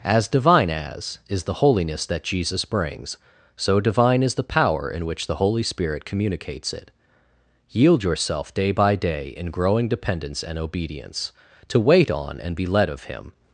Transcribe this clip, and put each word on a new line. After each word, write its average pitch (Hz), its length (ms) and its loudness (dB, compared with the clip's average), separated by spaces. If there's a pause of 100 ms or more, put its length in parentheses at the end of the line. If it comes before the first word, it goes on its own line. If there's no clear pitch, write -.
As 107 240 2
Divine 135 420 4
as 76 500 -8 (100)
is 95 140 -2
the 92 120 -4
holiness 87 520 2
that 85 160 -4
Jesus 90 420 -4
brings, - 520 -6 (380)
so 98 240 2
Divine 120 440 4
is 131 120 0
the - 80 -2
power 80 460 0
in 85 160 -6
which 80 220 -6
the 80 80 -2
Holy 110 280 0
Spirit 80 420 -4
communicates 98 680 -4
it. - 160 -14 (800)
Yield 139 340 4
yourself 80 500 -4
day 98 180 0
by 101 240 4
day 73 420 -4
in 85 140 -8
growing 98 360 0
dependence 82 560 -4
and 80 140 -8
obedience, 78 760 -6 (360)
to - 120 2
wait 156 300 6
on 71 320 -6
and 85 160 -4
be 92 100 -2
led 92 240 2
of 71 140 -10
Him. 55 300 -12 (200)